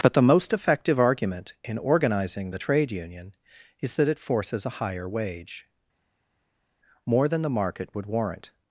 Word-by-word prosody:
But 130 - +6
the 140 - +6
most 145 +8 +6
effective 160 -7 +2
argument 120 -8 +1
in 110 -2 -6
organizing 100 - +1
the 95 0 -8
trade 145 -3 +1
union 90 +1 -11 0.5
is 125 - -2
that 150 -2 +3
it 155 -1 -1
forces 115 -5 -2
a - - -7
higher 90 -1 -5
wage, 95 -5 -7 1.4
more 125 +4 +3
than 165 +1 -1
the 145 -7 -2
market 95 -2 -4
would 100 -1 -8
warrant. 110 0 -4
115 Hz, 160 wpm, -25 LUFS, 95-140 Hz, 1.4 s, But